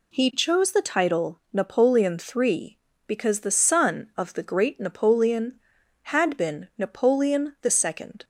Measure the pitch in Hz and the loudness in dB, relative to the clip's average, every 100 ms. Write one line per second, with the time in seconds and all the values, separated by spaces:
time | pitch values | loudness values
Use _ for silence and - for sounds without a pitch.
0 | _ - 262 - - 349 381 415 - 196 | _ 0 0 0 0 0 2 0 0 0
1 | 180 170 160 170 _ 196 185 - 240 240 | 0 0 -2 -8 _ -4 -2 4 4 4
2 | 185 170 - 240 254 170 - _ _ _ | 2 -2 -8 -2 0 -2 -6 _ _ _
3 | - 214 226 208 202 - - 330 254 160 | -10 -4 -2 -2 -2 0 2 2 2 -2
4 | - - 180 - - 180 240 - 190 - | -10 -10 -8 -8 -4 0 0 -2 -10 0
5 | 214 233 226 226 233 262 _ _ _ _ | 2 4 2 0 -6 -10 _ _ _ _
6 | - 294 330 277 165 151 185 - 196 - | -4 0 0 -2 -4 -4 -14 -8 -8 2
7 | 254 269 285 285 294 - 240 - 170 - | 2 4 2 0 -4 -4 -2 0 -2 -6
8 | - - | -16 -18